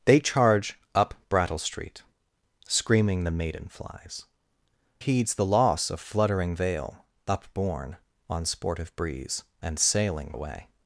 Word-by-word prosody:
They 135 Hz, +4 st, +9 dB
charge 115 Hz, -8 st, +3 dB, 0.2 s
Up -, -, +4 dB, 0.2 s
Brattle -, -, +1 dB
Street. -, -, -7 dB, 0.7 s
Screaming 105 Hz, -6 st, +3 dB
the 85 Hz, -, -1 dB
maiden 80 Hz, -1 st, -5 dB
flies, -, -, -13 dB, 0.7 s
Heeds 125 Hz, -2 st, +1 dB
the 100 Hz, -, +1 dB
loss 105 Hz, +2 st, +4 dB
of -, -, -7 dB
fluttering 100 Hz, -5 st, 0 dB
veil, 90 Hz, 0 st, -4 dB, 0.2 s
upborne 95 Hz, -4 st, -4 dB, 0.3 s
On 85 Hz, 0 st, -4 dB
sportive 85 Hz, +1 st, -4 dB
breeze, 70 Hz, -6 st, -5 dB, 0.2 s
and 80 Hz, -2 st, -6 dB
sailing 80 Hz, -9 st, +2 dB
away. 75 Hz, -1 st, -10 dB
95 Hz, 120 wpm, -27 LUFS, 80-105 Hz, 0.7 s, They